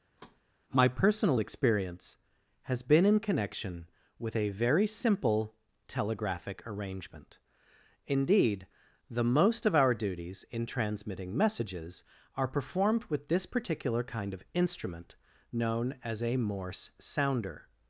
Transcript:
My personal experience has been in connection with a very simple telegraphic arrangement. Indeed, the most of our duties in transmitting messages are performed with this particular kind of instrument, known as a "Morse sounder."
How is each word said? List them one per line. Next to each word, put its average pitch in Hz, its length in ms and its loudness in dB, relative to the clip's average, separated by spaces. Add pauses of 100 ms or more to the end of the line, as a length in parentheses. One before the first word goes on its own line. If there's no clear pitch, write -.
(680)
My 127 200 6
personal 180 500 2
experience 101 800 0 (460)
has 127 180 -2
been 165 240 6
in 208 140 6
connection 101 680 -2 (300)
with 117 180 -6
a 107 140 2
very 123 380 2
simple 117 640 0 (340)
telegraphic 104 760 -4
arrangement. 95 720 -8 (680)
Indeed, 139 580 2 (420)
the 117 160 -2
most 165 440 2
of 170 80 2
our 135 180 4
duties 95 560 -4
in 117 160 -4
transmitting 104 720 -4
messages 92 680 -2 (300)
are 131 140 -2
performed 190 580 0
with 147 220 -4
this 185 180 0
particular 139 560 -2
kind 101 320 -4
of 92 100 -10 (120)
instrument, 95 600 -2 (360)
known 117 520 -2
as 113 200 -4
a 120 120 0
"Morse 98 640 -4
sounder." 127 680 -2 (220)